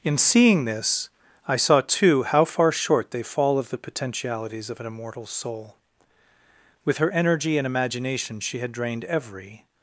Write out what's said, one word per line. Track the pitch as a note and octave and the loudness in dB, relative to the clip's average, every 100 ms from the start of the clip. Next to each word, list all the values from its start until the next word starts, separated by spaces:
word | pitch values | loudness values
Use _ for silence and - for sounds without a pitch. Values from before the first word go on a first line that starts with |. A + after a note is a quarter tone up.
In | D#3+ D3 | 0 0
seeing | - A#3 A#3+ F#3 | 4 6 6 4
this | A#2 A2 - - - _ _ _ - | 0 -4 -4 -4 -6 _ _ _ -4
I | C3 | -2
saw | - C#3+ | 4 4
too | - - F#3+ C#3 | 4 4 6 4
how | A#2 D3 | 4 4
far | D#3+ - E3 | 4 4 2
short | D3 - C#3 - | 2 2 2 2
they | A#2+ | -8
fall | A2+ - C#3 C#3 | -6 0 0 0
of | B2 | -2
the | B2+ | -10
potentialities | - - C3 - B2 A2+ A2 A2 A2 | -8 -6 -6 -6 -6 -6 -6 -10 -10
of | A#2 | -10
an | A2+ | -10
immortal | A2+ A2+ A#2+ A2 | -10 -12 -12 -10
soul. | - A#2+ A2+ A2 _ _ _ _ _ _ _ _ _ _ _ | -8 -8 -10 -14 _ _ _ _ _ _ _ _ _ _ _
With | - C#3 | -2 0
her | D#3+ | 2
energy | F3+ E3+ E3 D#3 D3+ | 2 2 2 2 0
and | C3+ | 0
imagination | B2+ B2+ B2 C3 C3 - G#2+ | 0 -2 -2 -4 -6 -6 -8
she | - B2 | -8 -6
had | A#2+ | -8
drained | A#2 A#2+ A#2 | -4 -4 -4
every | - E3 A#2+ F#2+ G2 A2 _ _ | -4 -4 -4 -16 -16 -20 _ _